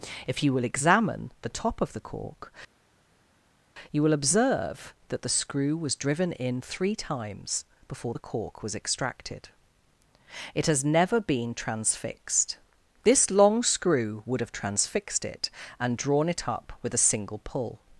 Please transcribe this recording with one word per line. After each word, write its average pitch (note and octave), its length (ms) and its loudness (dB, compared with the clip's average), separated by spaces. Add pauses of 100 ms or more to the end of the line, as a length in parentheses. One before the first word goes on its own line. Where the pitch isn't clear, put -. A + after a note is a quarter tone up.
(240)
If - 160 -2
you C#3+ 100 4
will B2+ 120 2
examine D#3 680 2 (120)
the - 120 -8
top - 240 -2
of - 140 -2
the A2 60 -8
cork, - 520 -10 (1400)
you D3 120 2
will D#3 120 6
observe D3 800 0 (160)
that B2+ 100 -4
the - 80 -6
screw C#3+ 480 0
was D#3+ 180 -4
driven D#3 380 0
in B2+ 300 -2
three F#3+ 360 -2
times G#2+ 720 -6 (220)
before B2 260 -6
the A#2 80 -6
cork - 460 -6
was G#2 100 -4
extracted. - 760 -6 (1040)
It D3+ 120 0
has C#3 180 2
never E3+ 360 4
been A#2+ 340 0
transfixed. - 1040 -2 (460)
This B3 260 6
long G3+ 320 6
screw A2+ 640 2
would B2 140 0
have A#2 120 -4
transfixed - 720 -2
it - 260 -8 (280)
and B2 180 0
drawn C#3+ 320 2
it - 200 -2
up - 240 -4 (100)
with A#2+ 120 -4
a A#2 120 4
single G#2+ 320 0
pull. A2 420 -6 (200)